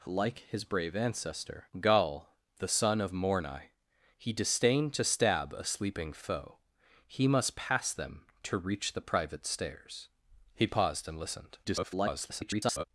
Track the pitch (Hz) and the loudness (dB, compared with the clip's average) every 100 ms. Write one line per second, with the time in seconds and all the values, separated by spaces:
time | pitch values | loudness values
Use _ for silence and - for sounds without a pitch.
0 | - 92 107 - - 107 104 98 85 98 | -4 0 0 -2 -8 -8 -2 -2 0 -2
1 | 120 - 80 78 - 76 - 92 107 107 | -2 -2 -8 -8 -10 -12 -12 0 6 6
2 | 82 73 - _ _ _ 95 - 110 110 | 6 -2 -12 _ _ _ -2 2 4 2
3 | 98 90 92 95 73 69 - _ _ _ | 0 0 2 2 -2 -10 -14 _ _ _
4 | _ _ 120 110 101 - 120 135 151 - | _ _ -6 -2 0 4 4 4 2 0
5 | 117 - 110 85 73 - - - 101 92 | 0 4 4 4 -2 -6 -6 -2 -2 -2
6 | 80 - - 82 - - _ _ _ - | -6 -8 -6 -6 -6 -20 _ _ _ -20
7 | _ - 131 135 - - - 127 - - | _ 2 4 4 2 -4 -2 0 0 -6
8 | 73 - - _ - 101 90 101 - - | -8 -10 -18 _ -4 -4 -2 -2 -4 -6
9 | - 95 78 87 - - 71 - - - | -2 0 0 -6 -6 -4 -6 -8 -16 -16
10 | - _ _ - - - 110 110 90 73 | -16 _ _ -20 -20 0 2 4 2 0
11 | - 80 80 - - - - 92 - 92 | -8 -8 -8 -8 -14 -10 -2 -2 -2 0
12 | 101 - - - - 104 117 - - | 0 -2 -8 -10 -4 2 2 2 -2